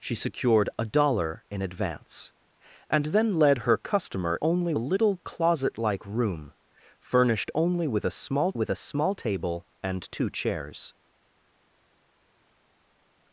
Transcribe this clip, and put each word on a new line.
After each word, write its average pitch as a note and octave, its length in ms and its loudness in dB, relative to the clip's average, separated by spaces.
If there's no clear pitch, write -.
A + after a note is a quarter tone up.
She - 140 -4
secured A2+ 520 2
a A2+ 60 0
dollar G#2+ 640 0
in G2 100 -4
advance, F2+ 720 -4
and D3 160 0
then G3 320 0
led C#3+ 220 6
her A2 180 2
customer - 640 -2
only F3 320 0
a A#2 120 0
little G3 400 0
closet E3 540 0
like G#2 260 -2
room, G2 480 -2
furnished B2 560 2
only F3 320 0
with G#2+ 180 0
a F2+ 140 0
small D#3 340 0
with A2+ 180 -2
a F#2+ 140 -2
small E3 320 -2
table F2 540 -4
and F#2+ 280 -4
two A2+ 200 -2
chairs. D#2 640 -6